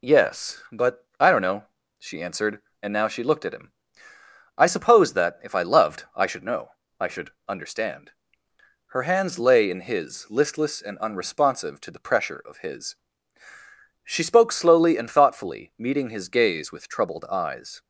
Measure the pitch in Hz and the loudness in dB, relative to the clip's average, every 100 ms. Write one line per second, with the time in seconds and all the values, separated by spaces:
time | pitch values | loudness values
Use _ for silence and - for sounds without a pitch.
0 | 127 147 82 - - - - 110 123 - | 6 4 4 -4 -14 -16 -20 -2 -2 -2
1 | _ _ 160 139 92 101 _ _ _ _ | _ _ 4 4 0 -4 _ _ _ _
2 | - 80 87 - 107 104 _ _ 104 104 | -16 -10 -10 -4 -4 -4 _ _ -6 -4
3 | 110 - 120 151 - - - _ _ _ | -4 -4 -6 -6 -6 -12 -18 _ _ _
4 | - - _ _ _ - 175 170 - 233 | -20 -20 _ _ _ 0 0 2 4 6
5 | 165 95 87 - - 95 87 147 80 - | 6 2 -2 -4 -6 -4 2 4 4 0
6 | - - 95 - 90 - - _ _ _ | -16 -4 -4 -4 -6 -8 -8 _ _ _
7 | 90 - 80 _ - 98 - - 110 71 | -8 -8 -14 _ -12 -12 -10 -8 -8 -10
8 | 71 _ _ _ _ _ _ _ _ 127 | _ _ _ _ _ _ _ _ _ -6
9 | 135 185 190 - 123 123 101 90 - 104 | -2 -2 -4 0 4 6 4 -4 -6 -6
10 | 76 - - 110 147 - 151 - 104 98 | -6 -14 -6 0 0 0 -4 -6 -12 -8
11 | 110 98 - - 143 127 78 71 - - | -8 -6 -8 0 0 0 -10 -12 -18 -18
12 | - 117 - - - - - 65 - - | -2 -2 -2 -12 -18 -12 -12 -10 -14 -18
13 | _ _ _ _ - - - - _ _ | _ _ _ _ -20 -20 -20 -20 _ _
14 | - - - 233 226 - 170 165 165 127 | -8 -6 4 4 4 2 6 6 6 0
15 | 120 147 139 - - 58 - _ 120 139 | 0 4 4 2 -12 -12 -16 _ -6 -4
16 | 127 110 90 123 113 82 73 76 - - | -6 -10 -4 2 2 0 -8 -16 -12 -4
17 | 98 80 - 92 80 62 - - | -4 -4 -6 -6 -4 -8 -16 -20